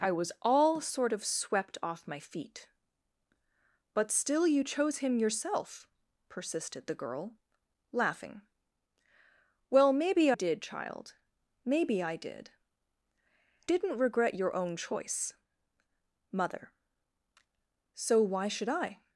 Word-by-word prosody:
I 190 - +3
was 175 -1 -2
all 300 +7 +5
sort 245 -5 0
of 205 -2 -4
swept 195 -2 0
off 165 0 -6
my 145 -3 -8
feet." - - -12 1.2
"But 215 0 +1
still 310 +9 +3
you 285 -4 +4
chose 290 +1 0
him 265 -4 0
yourself," 220 - -2 0.4
persisted 180 -3 -8
the 160 - -4
girl, 185 - -8 0.5
laughing. 220 -6 -2 1.3
"Well, 270 +1 +8
maybe 325 0 +4
did, 180 -10 0
child, - - -10 0.5
maybe 260 - +1
I 165 -1 -3
did." - - -13 1.2
"Didn't 350 - 0
regret 235 -5 +2
your 185 -1 -1
own 175 -2 -3
choice, - - -3 1.0
mother; - - -4 1.2
so 225 -3 +4
why 195 -1 0
should 210 +3 -3
I?" 350 +6 -3
230 Hz, 115 wpm, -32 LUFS, 190-285 Hz, 1.3 s, Well